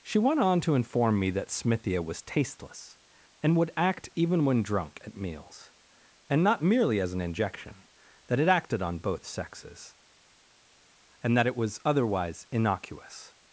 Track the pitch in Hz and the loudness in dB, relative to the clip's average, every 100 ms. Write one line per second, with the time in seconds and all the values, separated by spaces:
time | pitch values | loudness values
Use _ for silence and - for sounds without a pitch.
0 | - 214 240 311 190 180 170 139 117 123 | 0 2 2 2 2 2 2 0 0 2
1 | 113 104 95 92 - - 117 113 107 90 | 4 4 2 0 -4 -4 0 0 0 -2
2 | 82 - - 151 131 - - - - - | -2 -8 -4 -2 -2 -6 -16 -16 -20 -20
3 | _ _ _ _ 156 165 165 - 180 - | _ _ _ _ 2 2 2 0 0 0
4 | - - 165 180 139 123 104 101 78 - | -8 -2 0 2 2 2 2 -2 -4 -12
5 | - 95 95 78 - - - _ _ _ | -16 -8 -8 -8 -14 -20 -20 _ _ _
6 | _ _ _ 143 185 226 165 247 180 104 | _ _ _ 2 2 2 2 2 2 2
7 | 92 90 87 85 101 - - - - _ | 0 -2 -4 -2 -4 -4 -16 -18 -20 _
8 | - - - 123 165 180 - 107 92 85 | -20 -20 -4 0 2 2 0 -4 -2 -4
9 | 107 85 - - 87 - 87 87 - _ | -4 -6 -6 -10 -10 -14 -18 -18 -20 _
10 | _ _ _ _ _ _ _ _ _ _ | _ _ _ _ _ _ _ _ _ _
11 | _ _ 117 120 120 123 110 - 151 143 | _ _ 2 4 2 0 -4 -2 0 2
12 | 117 98 87 82 - 117 110 92 - - | 2 0 -2 -8 -4 0 2 0 -6 -16
13 | - - - _ _ | -16 -20 -20 _ _